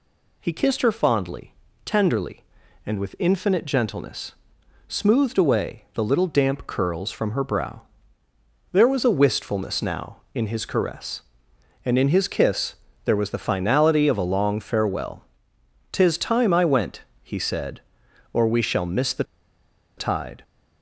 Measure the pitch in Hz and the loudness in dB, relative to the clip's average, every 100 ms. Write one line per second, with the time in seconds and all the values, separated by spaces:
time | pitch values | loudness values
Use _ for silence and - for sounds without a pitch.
0 | _ _ _ _ - 160 269 - 240 202 | _ _ _ _ -6 0 -2 2 0 2
1 | 143 113 87 71 - - - _ - 214 | 2 2 -2 -10 -12 -20 -20 _ -2 2
2 | 190 113 78 - _ - - - - 104 | 2 0 -4 -10 _ -20 -20 -14 -6 -4
3 | 98 - 175 190 202 185 - 131 110 95 | -4 -2 0 2 0 -2 0 -2 -2 -6
4 | 55 - - _ _ _ _ _ _ - | -10 -12 -16 _ _ _ _ _ _ 0
5 | 202 247 277 - 160 113 87 - _ - | 2 4 2 2 2 2 0 -8 _ -4
6 | 107 143 180 143 135 139 - - 90 85 | 0 0 2 2 2 -2 -6 -2 -2 -2
7 | 98 - 107 120 135 98 67 - - _ | -8 -6 -4 -2 -2 -2 -4 -10 -20 _
8 | _ _ _ _ _ _ _ 180 240 269 | _ _ _ _ _ _ _ 4 4 4
9 | 247 151 139 - - 98 - - 98 82 | 2 4 4 2 -4 -6 -4 -4 -4 -4
10 | - - _ 127 107 113 - 120 95 - | -8 -16 _ -4 -4 -4 -4 -2 -4 -6
11 | - - _ _ _ _ _ _ 131 123 | -12 -14 _ _ _ _ _ _ 0 2
12 | 135 180 196 - 139 95 - - - _ | 4 2 0 2 2 2 -8 -12 -20 _
13 | - 104 101 104 - 95 95 139 156 151 | -2 0 0 -4 -2 0 2 4 4 4
14 | 147 104 90 95 104 104 - 110 107 92 | 2 0 0 0 0 -2 -2 0 0 -2
15 | - - _ _ _ _ _ _ _ - | -6 -10 _ _ _ _ _ _ _ 2
16 | 180 156 - 233 226 175 175 131 80 - | 2 2 -2 2 4 2 4 2 0 -8
17 | - _ - 98 - 85 69 71 _ _ | -20 _ -8 -6 -4 -4 -6 -10 _ _
18 | _ _ _ 120 113 117 113 101 87 98 | _ _ _ 0 2 2 0 -2 0 -2
19 | 135 - 127 _ _ _ _ _ _ _ | -2 -4 -6 _ _ _ _ _ _ _
20 | - 85 65 - - _ _ _ | -4 -4 -4 -14 -20 _ _ _